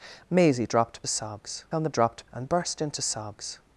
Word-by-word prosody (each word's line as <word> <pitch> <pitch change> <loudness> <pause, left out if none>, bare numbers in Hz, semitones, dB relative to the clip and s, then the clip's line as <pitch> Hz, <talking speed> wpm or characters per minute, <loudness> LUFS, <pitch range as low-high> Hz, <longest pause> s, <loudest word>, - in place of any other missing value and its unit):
Maisie 155 -10 +6
dropped 115 +1 +1
sobs 105 -1 -4
on 160 0 0
the 155 - 0
dropped 115 -4 +1
and 120 +2 -9
burst 175 -1 0
into 145 -2 -4
sobs. 105 -5 -4
120 Hz, 160 wpm, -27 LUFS, 110-155 Hz, -, Maisie